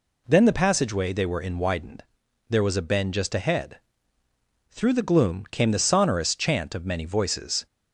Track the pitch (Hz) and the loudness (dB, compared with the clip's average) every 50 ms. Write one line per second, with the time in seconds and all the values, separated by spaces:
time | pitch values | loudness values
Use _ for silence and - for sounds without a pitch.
0 | _ _ _ _ _ - 147 185 233 233 - - 180 196 190 - 139 107 107 98 | _ _ _ _ _ 4 4 6 6 6 4 2 0 2 2 0 -2 -2 -2 -2
1 | 92 92 95 101 95 87 87 85 80 92 87 87 90 92 92 82 - - - - | -2 -2 0 -2 -2 -2 -2 -4 -4 -4 -4 -2 0 0 -2 -2 -6 -10 -18 -20
2 | _ _ _ _ _ _ _ _ _ _ 117 110 101 101 92 98 85 78 101 98 | _ _ _ _ _ _ _ _ _ _ 0 2 2 2 0 -2 -2 0 0 0
3 | 98 95 90 101 92 - - 98 98 143 170 127 - - - - _ _ _ _ | 0 0 -2 -2 -4 -2 -4 -4 -2 -2 -2 -2 -4 -8 -16 -20 _ _ _ _
4 | _ _ _ _ _ _ _ _ _ _ _ _ _ _ _ - - 240 262 247 | _ _ _ _ _ _ _ _ _ _ _ _ _ _ _ -2 0 0 2 0
5 | 220 - 170 165 123 90 85 95 101 - - - 120 113 104 98 - - 175 190 | 0 4 4 4 4 4 0 -6 -10 -12 -2 0 2 2 2 0 2 2 2 4
6 | 202 160 98 85 78 - - - - - 151 101 78 - - 92 82 92 90 82 | 4 2 2 0 -2 -2 -4 -4 -2 -2 -2 -2 -4 -6 -8 -8 -6 -4 -4 -4
7 | 80 85 95 107 101 - - - - - - - - _ _ _ _ _ | -6 -2 -2 -2 0 -2 -4 -6 -6 -8 -8 -8 -8 _ _ _ _ _